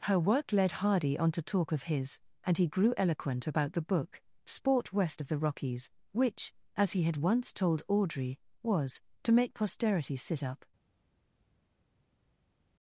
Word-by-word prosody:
Her 200 -2 +3
work 225 - +2
led 190 -3 +4
Hardy 185 -9 +1
on 165 -1 +3
to 170 - -2
talk 180 -3 -1
of 150 -4 -1
his, 135 -4 -2 0.2
and 180 -2 +2
he 180 - +4
grew 195 +9 +2
eloquent 145 -8 -1
about 150 -2 0
the 170 -2 -2
book, 170 -4 -2 0.2
"Sport 265 -6 +2
West 185 -6 0
of 150 - -5
the 155 0 -1
Rockies," 135 -4 -2 0.2
which, 245 0 0 0.2
as 200 -3 +3
he 180 -4 +1
had 165 -2 0
once 215 +12 +2
told 165 -5 +1
Audrey, 155 -11 0 0.2
was 165 - 0 0.2
"to 230 - +3
make 245 +1 +4
posterity 200 - 0
sit 145 +3 -1
up." 130 0 -6
170 Hz, 160 wpm, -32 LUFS, 145-205 Hz, 0.2 s, led